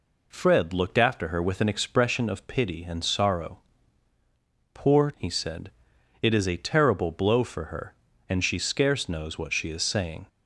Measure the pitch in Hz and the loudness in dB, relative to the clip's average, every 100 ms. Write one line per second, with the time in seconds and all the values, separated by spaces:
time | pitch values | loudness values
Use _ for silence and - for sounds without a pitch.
0 | _ _ _ - 180 160 82 90 90 - | _ _ _ 0 4 4 2 -2 0 4
1 | 120 - 80 85 87 92 107 98 - 127 | 2 2 -4 -2 -2 0 -2 -2 0 2
2 | 120 - 113 98 - - 107 82 85 85 | 2 0 -2 -4 -4 -2 -2 -4 -6 -4
3 | - - 101 90 78 - _ _ _ _ | -4 0 0 0 -6 -12 _ _ _ _
4 | _ _ _ _ _ _ _ - 143 143 | _ _ _ _ _ _ _ 0 4 6
5 | 147 - 90 - - 85 90 _ _ _ | 4 -2 -6 -4 -6 -8 -12 _ _ _
6 | _ _ 113 110 92 87 - 156 143 92 | _ _ 2 2 0 -2 0 2 4 2
7 | 85 80 95 120 117 - 80 82 - _ | -2 0 4 4 2 -6 -8 -8 -10 _
8 | _ _ _ 92 - 90 - - 139 139 | _ _ _ -2 0 -2 -4 0 0 0
9 | - 80 78 - 78 - 82 80 - 107 | -4 -6 -6 -8 -4 -4 -4 -4 -2 -2
10 | 85 82 92 _ | -4 -8 -16 _